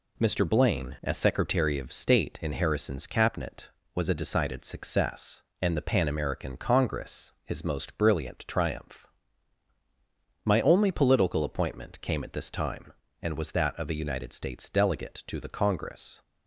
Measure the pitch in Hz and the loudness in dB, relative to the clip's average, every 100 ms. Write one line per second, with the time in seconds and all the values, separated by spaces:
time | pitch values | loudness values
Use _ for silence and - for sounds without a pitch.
0 | _ _ 113 - 90 110 127 69 65 71 | _ _ 0 2 2 4 4 2 -6 -6
1 | - 80 104 - 85 90 78 71 64 - | -2 2 2 2 0 2 2 0 -2 -2
2 | - 123 78 - 78 69 82 73 - 67 | 2 2 2 -6 -4 0 0 0 -2 -2
3 | - 113 110 - 65 - - _ _ - | -2 2 0 0 -10 -12 -20 _ _ -2
4 | 87 80 78 87 71 65 - - - - | 0 2 2 2 0 -2 -4 -2 0 2
5 | 71 - - - _ _ 90 80 - 107 | 0 -4 -8 -8 _ _ 0 0 0 0
6 | 78 76 73 67 67 65 - 127 127 55 | 2 0 -2 -4 -8 -8 0 2 2 -2
7 | - - - _ - 76 82 71 - - | -2 -2 -2 _ -6 -4 -2 -2 -4 2
8 | 107 90 65 - - 95 82 58 - - | 4 4 -2 -10 -4 0 0 -2 -10 -20
9 | - _ _ _ _ _ _ _ _ _ | -20 _ _ _ _ _ _ _ _ _
10 | _ _ _ _ - 107 139 185 202 - | _ _ _ _ 2 4 6 4 4 2
11 | 127 131 92 85 73 - 85 - 57 - | 4 4 4 2 -2 -2 -2 -4 -12 -10
12 | - 78 69 71 - - 73 - - - | -4 -2 -2 -4 -4 -2 -4 -4 -14 -20
13 | _ _ 85 78 78 87 76 - 78 76 | _ _ -4 -2 -2 0 0 -2 -4 -2
14 | 73 65 62 - 69 64 - 98 101 71 | -2 -4 -4 -4 -4 -6 -2 2 2 0
15 | - - - 76 - - 101 92 - - | -6 -10 -8 -8 -8 0 0 0 -4 0
16 | - - _ _ | 0 -2 _ _